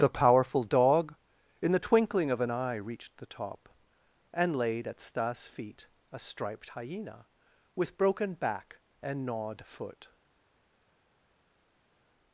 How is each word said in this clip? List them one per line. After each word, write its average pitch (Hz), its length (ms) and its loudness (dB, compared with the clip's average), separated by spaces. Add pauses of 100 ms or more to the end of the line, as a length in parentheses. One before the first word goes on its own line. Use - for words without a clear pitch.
The 139 80 4
powerful 127 540 4
dog, 139 500 4 (480)
in 175 120 2
the 180 120 0
twinkling 214 460 4
of 120 100 0
an 120 120 0
eye, 123 240 -2
reached 110 420 -10
the 107 80 -14
top, - 420 -10 (640)
and 175 240 0
laid 117 300 -2
at 110 140 -10
Stas' - 480 -6
feet - 400 -14 (240)
a - 80 -12
striped - 500 -8
hyena 127 560 -12 (500)
with - 220 -2
broken 196 380 2
back 107 420 -4 (240)
and 139 240 -4
gnawed 110 400 -6
foot. - 440 -12 (2250)